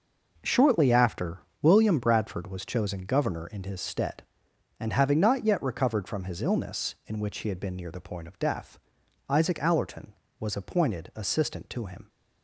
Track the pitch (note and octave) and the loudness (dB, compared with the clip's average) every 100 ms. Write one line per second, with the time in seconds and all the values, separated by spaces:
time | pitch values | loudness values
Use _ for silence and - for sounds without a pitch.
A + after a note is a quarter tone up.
0 | _ _ _ _ - - C#4+ - C3+ A#2+ | _ _ _ _ -2 4 4 6 4 6
1 | A#2+ - F2 F#2+ _ _ D3+ G#3 A3 D3+ | 4 2 -6 -6 _ _ 6 6 6 2
2 | A#2 A2+ G#2+ F#2+ F#2 F#2 - A#2+ G#2 G2 | 4 2 2 -6 -6 -8 -4 -2 -2 -4
3 | F#2 C3+ B2+ E2 E2+ G2+ F#2+ F#2+ - - | 0 0 0 -4 -6 -8 -8 -8 -6 -4
4 | - - - _ _ _ _ _ A2+ G2+ | -4 -6 -20 _ _ _ _ _ -2 0
5 | C#3 D3 G3+ C4 G#3 F#3+ C3 - B2+ A2 | 2 4 4 2 0 0 -2 0 0 0
6 | F#2 G#2 F#2 F2 B2 D#3 F2+ - - - | -2 -6 -4 -4 0 0 -2 -6 -8 -10
7 | - G#2+ G#2 - G#2+ F#2 F#2+ F#2 F2 F2+ | -8 -4 -4 -4 -6 -4 -4 -4 -6 -10
8 | - F2+ D#2+ _ D3+ F#2 - - _ _ | -8 -10 -10 _ -2 -2 -8 -20 _ _
9 | _ _ - C#3+ E3 - D#3 D#3+ F#2+ - | _ _ 0 2 2 0 2 2 0 -8
10 | - - _ _ A2 G2+ - F3+ D3 F2+ | -14 -20 _ _ -4 -4 -2 0 2 0
11 | D#2+ - A2 - D3+ E3+ - B2 G2 F#2 | -6 -8 -2 0 0 -4 -8 -8 -8 -10
12 | - _ _ _ | -16 _ _ _